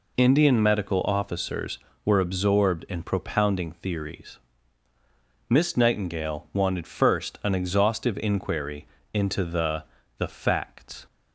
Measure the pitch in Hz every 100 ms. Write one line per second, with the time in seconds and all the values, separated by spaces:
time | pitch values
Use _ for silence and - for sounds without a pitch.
0 | _ - 127 139 147 120 107 104 98 95
1 | - 98 - 87 - 85 85 - _ _
2 | - 101 90 92 101 101 101 82 - 90
3 | - 95 - - 104 92 85 - 98 82
4 | 76 - - - _ _ _ _ _ _
5 | _ _ _ _ _ 127 175 - 120 107
6 | 92 82 78 78 - 98 95 92 82 -
7 | 131 87 - - 104 92 90 98 104 110
8 | 123 98 107 101 - 80 71 73 - _
9 | _ 107 98 98 87 85 80 78 - _
10 | _ _ 85 - - 87 - - - -
11 | - _ _